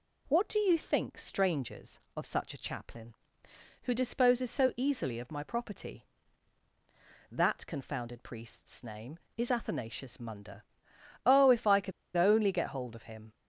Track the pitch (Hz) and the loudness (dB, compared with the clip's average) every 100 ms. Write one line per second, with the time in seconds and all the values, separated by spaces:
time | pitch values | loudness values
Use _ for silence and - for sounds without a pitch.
0 | _ _ - 320 - 427 415 330 - 240 | _ _ 2 2 2 2 4 2 2 0
1 | 131 - - - 190 151 123 - - - | 0 -4 -4 2 2 2 -4 -8 -10 -10
2 | _ - - - - 139 - 127 - 120 | _ -8 -2 -2 -4 -10 -8 -8 -10 -12
3 | 113 - _ _ - - - _ - 240 | -12 -16 _ _ -20 -20 -20 _ -4 0
4 | 254 - 247 247 254 - 262 - 277 277 | 0 4 4 4 0 2 2 2 0 0
5 | 147 117 123 147 147 - - - 107 117 | 0 -4 -6 -8 -4 -6 -4 -8 -8 -10
6 | _ _ _ _ _ _ _ _ _ _ | _ _ _ _ _ _ _ _ _ _
7 | - - _ 123 185 - - 147 - 135 | -20 -20 _ 0 0 0 -6 -8 -6 -6
8 | 120 120 - 113 113 - - - 120 107 | -6 -10 -10 -8 -2 -4 -2 -6 -4 -8
9 | 117 165 _ - 240 240 - 156 113 - | -10 -12 _ -2 0 2 0 -4 -4 -6
10 | 127 - 117 104 98 - _ _ _ - | -4 -4 -4 -8 -10 -14 _ _ _ -20
11 | - - - 269 269 240 208 202 196 - | -20 -2 4 6 6 6 4 2 2 -10
12 | _ 170 190 220 208 185 - 139 123 110 | _ 2 4 6 4 0 -2 -4 -6 -10
13 | - 110 110 _ | -12 -14 -14 _